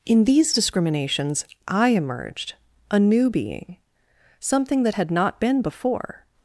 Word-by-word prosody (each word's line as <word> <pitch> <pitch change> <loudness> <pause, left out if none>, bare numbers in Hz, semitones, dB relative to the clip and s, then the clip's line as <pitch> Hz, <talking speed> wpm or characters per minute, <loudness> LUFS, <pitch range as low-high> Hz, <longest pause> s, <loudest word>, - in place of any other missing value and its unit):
In 230 -1 +5
these 300 +6 +4
discriminations 150 - 0 0.2
I 225 +6 +3
emerged, 150 - -3 0.3
a 205 - +2
new 225 +5 +4
being, 185 -6 -5 0.6
something 270 -1 0
that 220 -2 0
had 185 -5 -3
not 175 +4 -1
been 255 +3 +1
before. 250 +1 -5
215 Hz, 130 wpm, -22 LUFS, 175-250 Hz, 0.6 s, In